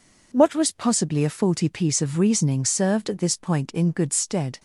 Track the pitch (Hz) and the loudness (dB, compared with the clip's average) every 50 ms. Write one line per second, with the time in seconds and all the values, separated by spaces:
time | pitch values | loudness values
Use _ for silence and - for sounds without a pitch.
0 | _ _ _ _ _ _ - 254 302 330 - 302 320 - - - - 240 226 - | _ _ _ _ _ _ 4 4 4 4 4 0 -2 -2 -2 -2 -2 0 0 0
1 | 185 151 151 147 147 151 - - 208 190 170 - 180 156 - - 185 151 139 - | 0 0 0 0 0 0 0 0 0 0 2 0 -2 -2 -2 0 -2 0 0 0
2 | 160 139 143 160 190 214 226 - 160 143 135 131 131 - - - 190 190 202 220 | -2 -2 0 2 2 2 2 2 2 0 0 0 -2 -2 0 0 0 0 0 0
3 | 214 - 208 180 175 170 - - - - 170 147 135 - - 170 170 175 160 - | -2 -6 -4 -2 -2 -2 -2 -4 -2 -2 -2 -2 -2 -4 -2 0 0 0 0 0
4 | 170 143 - - - - - 185 143 131 123 - | -2 -2 -2 -4 -4 -2 -4 -4 -4 -4 -6 -10